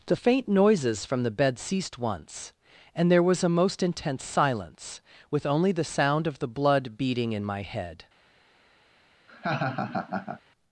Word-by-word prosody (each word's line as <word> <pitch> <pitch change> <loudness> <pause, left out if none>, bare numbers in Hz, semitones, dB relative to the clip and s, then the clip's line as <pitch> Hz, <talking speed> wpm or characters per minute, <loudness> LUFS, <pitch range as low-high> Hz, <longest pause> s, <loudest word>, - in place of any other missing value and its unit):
"The 175 - +3
faint 245 +7 +2
noises 190 - +4
from 125 +4 -2
the 120 - -1
bed 130 +2 +1
ceased 190 -10 -4
once, 105 -10 -7 0.4
and 170 +2 +3
there 175 -1 +7
was 180 0 +3
a 180 - +4
most 175 +4 +2
intense 165 -7 -3
silence, 115 - -2 0.3
with 150 0 -1
only 160 +7 +3
the 170 -4 -1
sound 150 +4 +1
of 135 -5 -6
the - - -4
blood 135 -2 +1
beating 125 -3 -1
in 105 -1 -4
my 100 -1 -5
head. 85 -2 -9
140 Hz, 145 wpm, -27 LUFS, 115-175 Hz, 0.4 s, there